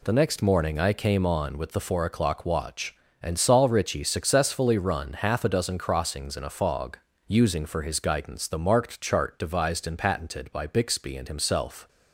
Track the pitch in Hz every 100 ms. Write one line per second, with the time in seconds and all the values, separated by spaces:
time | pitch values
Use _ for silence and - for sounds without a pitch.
0 | - 117 156 - 101 92 78 76 92 104
1 | 110 101 90 80 71 69 80 101 - 90
2 | 82 - 73 73 87 80 71 - - _
3 | _ _ 87 85 - 123 135 113 90 73
4 | - - - 135 143 - 123 110 92 78
5 | 73 - 104 123 104 95 90 92 - 85
6 | 82 - 69 71 69 - 92 65 64 -
7 | _ _ _ 107 117 85 76 80 73 78
8 | 85 78 69 60 - 80 85 117 - -
9 | - 87 69 _ 85 87 80 85 85 82
10 | 101 90 80 76 - - 73 117 117 -
11 | 69 67 64 73 - 82 60 - - _
12 | _